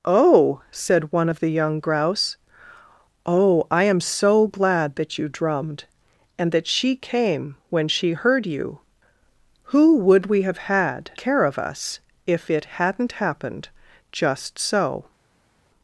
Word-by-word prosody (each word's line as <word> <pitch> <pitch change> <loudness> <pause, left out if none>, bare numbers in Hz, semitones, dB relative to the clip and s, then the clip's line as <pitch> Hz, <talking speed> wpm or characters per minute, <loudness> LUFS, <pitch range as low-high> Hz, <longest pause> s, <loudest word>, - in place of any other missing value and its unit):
"Oh!" 355 - +5
said 165 -5 0
one 165 -1 +1
of 165 -1 -3
the 165 - 0
young 155 -1 -1
Grouse. 160 - 0 0.9
"Oh, 175 -1 +3
I 170 +4 +3
am 200 -3 +3
so 205 +5 +3
glad 185 -8 0
that 155 0 -6
you 155 - -3
drummed, 150 -1 -5 0.5
and 170 -1 -2
that 165 0 0
she 260 +1 +1
came 200 - -3
when 160 -3 -1
she 175 +1 +1
heard 240 +4 +1
you. 150 -5 -7 0.9
Who 310 +3 +6
would 195 -2 +5
we 205 -2 +2
have 185 -2 -3
had 195 -3 -2
care 275 +2 +1
of - - -1
us - - -6 0.3
if 170 -2 -2
it 155 -2 0
hadn't 190 +8 -3
happened - - -6 0.4
just - - -3
so?" - - -1
175 Hz, 140 wpm, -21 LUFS, 160-200 Hz, 0.9 s, Who